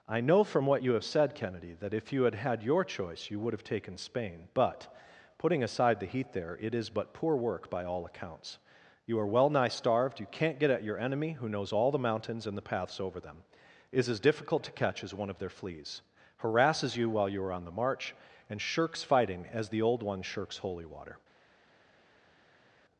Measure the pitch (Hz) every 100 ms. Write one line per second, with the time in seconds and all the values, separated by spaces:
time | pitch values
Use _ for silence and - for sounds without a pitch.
0 | - 113 123 190 202 151 139 139 127 113
1 | - 156 147 - 101 90 85 82 101 107
2 | - 139 123 107 127 113 110 170 185 -
3 | 90 82 - 104 113 110 - 107 - 92
4 | - 127 107 85 90 - 110 - - -
5 | - - - - 160 165 113 - 123 104
6 | 95 131 135 98 85 90 110 117 104 104
7 | - - 165 143 117 90 - 90 90 90
8 | 85 - 90 78 - - _ - - _
9 | - 113 104 117 143 147 120 - 127 117
10 | 131 - 101 - 156 139 147 120 107 98
11 | 123 139 156 151 117 104 98 104 127 143
12 | 120 110 - 113 107 101 - 104 90 -
13 | 95 87 80 82 - - - - _ 131
14 | 120 107 143 151 131 151 - - 110 -
15 | 98 95 101 92 92 - 98 80 73 -
16 | _ _ - _ 117 113 139 160 139 113
17 | 117 107 98 98 95 90 87 92 127 131
18 | - - - - _ 104 - - 160 -
19 | - 135 104 90 85 117 107 110 113 120
20 | 104 95 92 - 92 - 98 87 82 71
21 | - - _ _ _ _ _ _ _ _
22 | _ _ _ _ _ _ 127 _ _